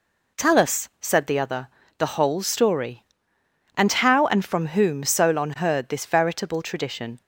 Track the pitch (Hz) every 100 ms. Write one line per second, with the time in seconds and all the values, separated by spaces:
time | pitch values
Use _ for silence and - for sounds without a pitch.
0 | _ _ _ - 302 311 165 - - _
1 | - 165 147 139 135 127 131 _ _ _
2 | 156 - 143 165 190 - 226 160 120 120
3 | _ _ _ _ _ _ _ - 202 -
4 | 254 262 294 202 - 175 160 175 202 143
5 | 139 - 165 156 147 147 175 143 127 147
6 | - 165 165 - 190 160 - 170 139 -
7 | 117 120